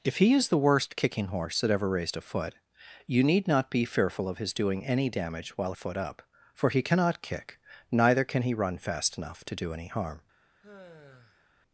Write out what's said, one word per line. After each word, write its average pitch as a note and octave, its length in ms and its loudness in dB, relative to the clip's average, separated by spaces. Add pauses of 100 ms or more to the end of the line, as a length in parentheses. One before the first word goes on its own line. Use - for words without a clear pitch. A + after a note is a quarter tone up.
If C3+ 140 -2
he A3 160 6
is C#4 160 2
the F3 80 2
worst C#3 380 4
kicking A2 320 -2
horse E2+ 340 -4
that A#2 80 2
ever G2+ 180 2
raised F2 300 -2
a D#2+ 40 -8
foot E2+ 340 -6 (500)
you B2+ 180 2
need E3+ 240 2
not C#3 220 2
be A#2 160 2
fearful G2 420 0
of F#2 100 -6
his G2 160 -6
doing G2 320 -2
any C3 240 0
damage E2 480 -6
while F#2 160 -4
foot F2+ 260 -8
up, F2+ 240 -8 (320)
for C3+ 160 2
he C3 120 2
cannot E3+ 400 0
kick, - 380 -10 (320)
neither B2 320 4
can B2+ 180 -2
he B2 120 -2
run F#2 240 -2
fast - 400 -6
enough E2 260 -10
to - 120 -8
do E2+ 160 -6
any E2 160 -10
harm. D#2+ 340 -6 (1500)